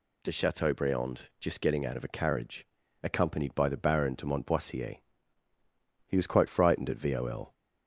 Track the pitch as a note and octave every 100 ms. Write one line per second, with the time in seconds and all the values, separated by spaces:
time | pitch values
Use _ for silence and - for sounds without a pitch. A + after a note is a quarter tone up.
0 | _ _ - D#2+ E2 - D#2+ C#2 C#2 C2
1 | B1+ B1 - _ - - D#2+ D2 C2 B1+
2 | - - D#2 B1 A#1 - - _ _ _
3 | E2 - E2+ D#2 C#2+ - C#2+ C#2 D#2 D#2
4 | C#2 C2 C#2+ C#2+ - D#2+ - C2 A1+ G1+
5 | _ _ _ _ _ _ _ _ _ _
6 | _ F#2+ F2+ G2+ - - F2 - C2 A1
7 | C#2+ B1+ A#1+ A1 G#1 _ _ _